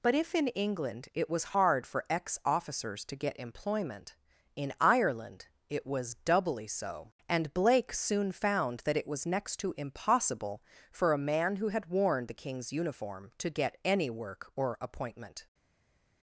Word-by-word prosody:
But 240 +1 +5
if 325 +4 +1
in 320 -6 +3
England 200 - -3
it - - -1
was 170 +3 -2
hard 180 -10 +5
for - - -3
ex - - -1
officers 105 -2 -1
to 140 - -8
get 145 0 -3
employment, 130 - -5 0.4
in 140 -1 -4
Ireland 125 - +4 0.2
it 145 - -3
was 125 -3 -3
doubly 165 - +2
so; 110 - -6 0.2
and 165 -4 +1
Blake 230 +7 +5
soon 205 -2 +1
found 185 - +1
that 150 0 +2
it - - -1
was 150 +2 -3
next 190 +4 -1
to 195 -3 -3
impossible 140 - +1 0.3
for 170 -4 +4
a 140 -1 +1
man 165 +6 +2
who 215 +2 0
had 215 -2 -2
worn 185 -9 +2
the 115 - -12
King's 130 -4 -6
uniform 105 - -5
to 175 - -2
get - - -1
any 185 -6 +3
work 115 -4 -9
or 130 -4 -1
appointment. - - -9
155 Hz, 160 wpm, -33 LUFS, 125-195 Hz, 0.4 s, But